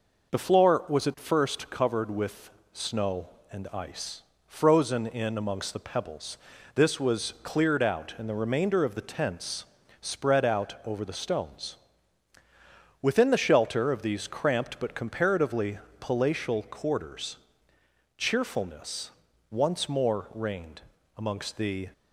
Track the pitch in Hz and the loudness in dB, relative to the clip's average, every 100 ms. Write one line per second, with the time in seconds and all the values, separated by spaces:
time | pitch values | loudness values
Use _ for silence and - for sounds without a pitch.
0 | _ _ _ 123 - 185 185 160 - 143 | _ _ _ -4 6 8 8 6 2 2
1 | 143 - - 160 139 - - - 127 117 | 2 -4 0 2 2 -4 -10 0 0 0
2 | 110 104 101 - - - _ - - 110 | -2 -2 -2 -4 -20 -20 _ -10 -6 -2
3 | 101 92 85 - _ 101 95 101 80 - | -2 -2 -8 -18 _ -12 -8 -8 -10 -10
4 | - - _ _ _ - 156 160 123 123 | -12 -12 _ _ _ 4 6 8 4 -2
5 | 113 120 113 110 104 98 - - - 127 | -2 -4 -4 -2 -4 -4 -6 -8 -6 -6
6 | - 76 - - - - - - 156 - | -6 -12 -14 -14 -18 -20 -6 4 4 4
7 | 135 113 - - - 151 160 147 117 85 | 0 0 -4 -10 -4 0 2 2 0 0
8 | - - 110 107 113 135 196 190 135 104 | -8 -10 -6 -4 0 0 0 2 0 -2
9 | - - 139 85 - - - _ _ _ | -10 -4 -4 -4 -10 -10 -12 _ _ _
10 | - - 139 135 123 104 101 - 117 104 | -12 -2 4 4 4 0 -2 -8 -8 -6
11 | 98 - - 165 80 - - - _ _ | -6 -8 -4 -4 -4 -12 -16 -16 _ _
12 | _ _ _ - _ _ - - _ _ | _ _ _ -20 _ _ -20 -20 _ _
13 | 135 220 254 254 - 143 113 117 131 120 | 2 6 6 4 6 6 6 0 0 0
14 | 110 101 - - 151 120 120 - 123 - | -2 -4 -6 -2 0 0 -4 -6 -8 -6
15 | 117 - 180 190 143 117 101 101 - - | -8 0 2 2 0 0 -4 -6 -16 -16
16 | - 120 135 156 - 113 - - 151 127 | -4 0 2 0 -2 -4 -4 -8 -4 -4
17 | 78 69 - - _ _ _ _ _ _ | -4 -10 -12 -12 _ _ _ _ _ _
18 | _ _ - 233 240 123 90 78 - - | _ _ 0 0 0 -4 -4 -8 -12 -12
19 | - _ _ _ _ 110 151 175 - 139 | -12 _ _ _ _ 0 0 0 -2 0
20 | 123 104 87 110 110 95 80 76 - _ | 2 0 -4 -6 -4 -4 -10 -18 -20 _
21 | _ - 110 101 - - 107 95 95 _ | _ -6 -4 -4 -8 -4 -4 -4 -8 _
22 | _ | _